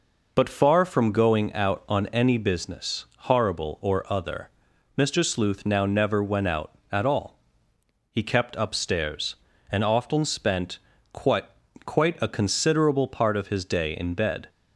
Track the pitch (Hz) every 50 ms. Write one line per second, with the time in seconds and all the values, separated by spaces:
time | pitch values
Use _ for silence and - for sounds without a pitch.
0 | _ _ _ _ _ _ _ - 127 - - - 147 143 156 180 185 180 - 135
1 | 117 110 98 110 113 113 113 107 107 - - 104 101 98 92 - - - 107 101
2 | 101 - - 117 123 127 123 117 104 101 90 85 - - 87 - - - - -
3 | - _ _ _ - - 127 123 117 101 85 80 80 76 78 - - 101 95 92
4 | - - 101 98 87 - - - - - _ _ _ _ _ _ _ _ _ -
5 | 143 139 - 170 165 - - - 107 101 98 - - 104 104 101 98 98 101 104
6 | 107 101 107 104 104 98 104 101 98 90 80 78 78 - _ _ _ _ - 101
7 | 104 135 147 110 - - _ _ _ _ _ _ _ _ _ _ _ _ _ _
8 | _ _ _ 117 110 - - 120 120 - - - 110 98 - - - - 98 85
9 | 78 76 71 - - - - _ _ _ _ _ _ - - 98 110 107 110 120
10 | - - 151 151 156 - - - - 110 95 90 90 85 - - _ _ _ _
11 | _ _ - - - 139 117 98 - - _ _ _ _ _ - - - - 156
12 | 151 170 170 - 113 107 - - 104 95 - - - 156 160 156 156 151 135 139
13 | 131 123 - - 117 110 104 104 95 - 107 98 90 _ - 87 80 76 78 -
14 | 90 87 87 92 107 101 76 - - - _ _ _ _ _